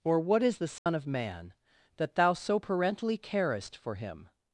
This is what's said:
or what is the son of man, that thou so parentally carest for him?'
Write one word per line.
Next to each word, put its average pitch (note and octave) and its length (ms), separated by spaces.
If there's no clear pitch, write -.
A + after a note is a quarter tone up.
or E3 160
what F#3+ 220
is B3 160
the E3+ 100
son - 280
of C#3+ 100
man, G#2 480
that - 180
thou F3 180
so G#3 260
parentally G3+ 600
carest D3+ 580
for A2 200
him?' F#2 340